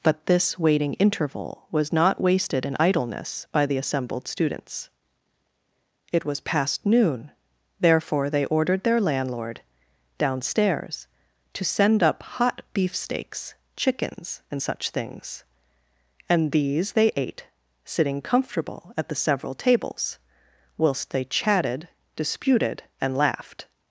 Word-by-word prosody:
But 155 -1 +2
this 180 +1 +3
waiting 150 -4 +3
interval 190 -8 0
was 150 -1 0
not 165 +4 +4
wasted 180 -7 +2
in 140 -1 -4
idleness 160 - 0
by 145 -2 +3
the 140 -1 0
assembled 130 -2 -3
students. - - -3 1.2
It 170 - +2
was 145 -1 -3
past 145 +1 0
noon, 175 - +3 0.5
therefore 160 -4 +3
they 145 -2 +2
ordered 170 +5 +1
their 230 0 +4
landlord, 130 - -2 0.6
downstairs, 135 - 0 0.5
to 190 - -5
send 210 +4 +4
up - - +3
hot 245 0 -1
beefsteaks, 185 -3 -3 0.2
chickens, 245 -8 -2
and 140 -1 -3
such - - -2
things, - - -7 0.8
and 165 -4 +3
these 155 +5 +1
they 220 0 +5
ate, 135 -2 -4 0.4
sitting 140 -3 0
comfortable 250 - -2
at - - -3
the - - -4
several - - 0
tables, 250 -2 +1 0.6
whilst 150 -4 +1
they 130 -1 -1
chatted, 165 - +1 0.3
disputed 225 - +1 0.2
and 135 0 -1
laughed. 145 0 -1
155 Hz, 120 wpm, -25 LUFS, 140-190 Hz, 1.2 s, they